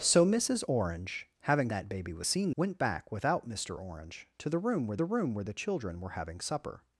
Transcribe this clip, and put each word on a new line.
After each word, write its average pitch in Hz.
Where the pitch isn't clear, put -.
So 170
Missus 233
Orange, 92
having 143
that 101
baby 92
was 82
seen, 185
went 180
back 110
without 135
Mister 101
Orange 82
to -
the 165
room 185
where 104
the 165
room 185
where 101
the 104
children 107
were 92
having 85
supper. -